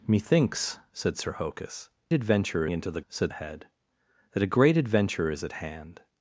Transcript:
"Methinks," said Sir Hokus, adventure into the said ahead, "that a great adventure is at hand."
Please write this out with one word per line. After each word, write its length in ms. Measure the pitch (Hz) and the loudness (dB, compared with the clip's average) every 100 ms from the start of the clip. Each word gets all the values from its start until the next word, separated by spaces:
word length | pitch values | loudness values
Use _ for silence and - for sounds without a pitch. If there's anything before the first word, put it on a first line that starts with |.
| - | 4
"Methinks," 720 | 107 - 165 123 - - - _ | 2 4 4 4 -2 -8 -8 _
said 260 | - - 78 | -4 -4 -2
Sir 160 | - | -8
Hokus, 560 | - 80 - - - - _ _ | -6 -6 -6 -12 -14 -18 _ _
adventure 520 | 160 110 104 98 85 80 | -2 2 2 2 -2 -2
into 200 | 85 92 | -2 -4
the 100 | 80 - | -8 -10
said 260 | - 85 | -4 -2
ahead, 400 | - 76 78 - _ _ _ _ _ _ | -2 -12 -12 -18 _ _ _ _ _ _
"that 100 | 98 | -2
a 40 | 98 | 2
great 300 | 120 143 165 | 6 6 4
adventure 520 | 127 107 98 - 82 | 2 2 2 0 -2
is 140 | 76 | -2
at 100 | 82 | -8
hand." 480 | - 78 78 78 87 _ _ | -8 -10 -10 -16 -20 _ _